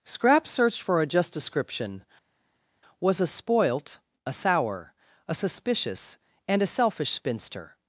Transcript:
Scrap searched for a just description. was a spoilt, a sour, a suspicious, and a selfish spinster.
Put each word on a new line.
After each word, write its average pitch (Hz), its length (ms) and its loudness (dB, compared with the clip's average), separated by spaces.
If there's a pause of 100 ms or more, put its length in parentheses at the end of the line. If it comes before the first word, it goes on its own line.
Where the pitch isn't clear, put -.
Scrap 285 440 2
searched 233 340 0
for 175 200 2
a 156 60 2
just 175 240 2
description. 101 720 -6 (960)
was 185 220 2
a 175 60 4
spoilt, 151 720 0 (260)
a 135 80 -6
sour, 117 640 0 (320)
a 170 80 -2
suspicious, - 800 -4 (300)
and 196 160 2
a 196 40 2
selfish 214 440 0
spinster. - 680 -6 (120)